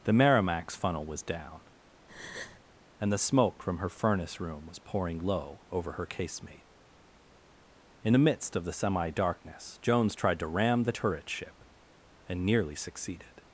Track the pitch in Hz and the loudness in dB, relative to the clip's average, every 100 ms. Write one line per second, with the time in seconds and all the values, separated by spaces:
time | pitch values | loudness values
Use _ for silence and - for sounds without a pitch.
0 | - 110 139 127 92 85 85 - 95 82 | 4 6 8 6 4 -2 -6 -4 -2 -2
1 | 76 76 - 82 73 - - - - - | -6 -8 -6 -8 -8 -16 -20 -20 -20 -20
2 | - - - - - - - - - - | -20 -16 -14 -12 -14 -16 -20 -20 -20 -4
3 | 104 104 - 139 107 - - 85 90 - | 0 2 4 4 4 2 -4 -2 -4 0
4 | 110 98 80 - 85 76 80 - - 104 | 2 2 -2 -6 -8 -8 -12 -16 -6 -4
5 | 87 82 92 92 71 - - 90 82 - | -2 -2 -2 -2 -4 -16 -6 -6 -4 -8
6 | 85 - 87 - 90 - - - - - | -8 -6 -6 -8 -14 -20 -20 -20 -20 -20
7 | - - - - - - - - - - | -20 -20 -20 -20 -20 -20 -20 -20 -20 -6
8 | 113 123 151 123 - 95 85 - 104 95 | 4 6 6 2 -4 -4 -4 -2 0 0
9 | 85 78 92 87 78 - - - - 120 | -2 0 0 -2 -12 -16 -18 -6 2 4
10 | 107 - 98 85 80 87 113 120 120 113 | 2 2 0 0 -2 2 2 2 0 0
11 | 110 78 - - 85 - - - - - | -2 -2 -6 -10 -10 -16 -20 -20 -20 -20
12 | - - - 90 92 117 80 78 - - | -20 -20 -8 -2 2 2 2 -6 -10 -10
13 | - 92 - - - | -10 -10 -14 -20 -20